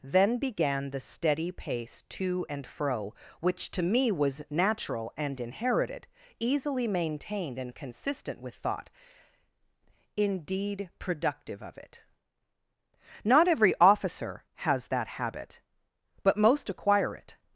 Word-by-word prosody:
Then 190 - +4
began 150 - -1
the 135 0 -5
steady 160 +5 +1
pace 120 -9 -4
to 180 -1 -3
and 140 -2 -6
fro, 125 -6 -3 0.3
which 180 +2 +1
to 180 - -1
me 235 +7 +3
was 145 -4 +1
natural 170 - 0
and 140 -3 -4
inherited, 240 - -2 0.3
easily 260 0 0
maintained 170 - -3
and 125 -1 -7
consistent 140 - -3
with - - -10
thought - - -5 1.3
indeed, 200 0 -2
productive 150 - -4
of - - -13
it. - - -17 1.2
Not 280 - +7
every 225 - +5
officer 195 +4 +5
has - - 0
that - - -1
habit, - - -7 0.6
but 195 +1 +4
most 225 +5 +5
acquire 205 +2 +2
it. - - -16
180 Hz, 120 wpm, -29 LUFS, 140-215 Hz, 1.3 s, Not